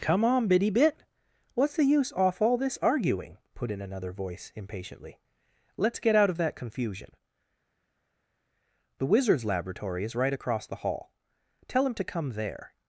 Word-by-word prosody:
"Come 185 Hz, +8 st, +3 dB
on 245 Hz, -1 st, +3 dB
Bitty 190 Hz, +3 st, +4 dB
Bit, 285 Hz, +9 st, +4 dB, 0.5 s
what's 285 Hz, +3 st, +1 dB
the 300 Hz, -, +4 dB
use 280 Hz, -1 st, +4 dB
off 185 Hz, 0 st, +1 dB
all 235 Hz, +3 st, +5 dB
this 265 Hz, +1 st, -2 dB
arguing?" -, -, 0 dB, 0.2 s
put 120 Hz, -, -6 dB
in 100 Hz, -1 st, -5 dB
another 95 Hz, -2 st, -7 dB
voice 95 Hz, -1 st, -8 dB
impatiently. 100 Hz, -3 st, -11 dB, 0.6 s
"Let's 220 Hz, +4 st, 0 dB
get 225 Hz, -1 st, +3 dB
out 205 Hz, -2 st, +6 dB
of 170 Hz, -, -8 dB
that 165 Hz, -3 st, 0 dB
confusion. 115 Hz, -4 st, -6 dB, 1.9 s
The 135 Hz, -, -1 dB
Wizard's 205 Hz, -, +4 dB
laboratory 95 Hz, -1 st, -3 dB
is 115 Hz, -, -7 dB
right 130 Hz, +3 st, +1 dB
across 120 Hz, -5 st, -3 dB
the -, -, -8 dB
hall. -, -, -5 dB, 0.5 s
Tell 260 Hz, +2 st, +2 dB
him 260 Hz, -3 st, -1 dB
to 195 Hz, -, -3 dB
come 160 Hz, -6 st, -4 dB
there." 110 Hz, -2 st, -7 dB
160 Hz, 165 wpm, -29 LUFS, -, 1.9 s, out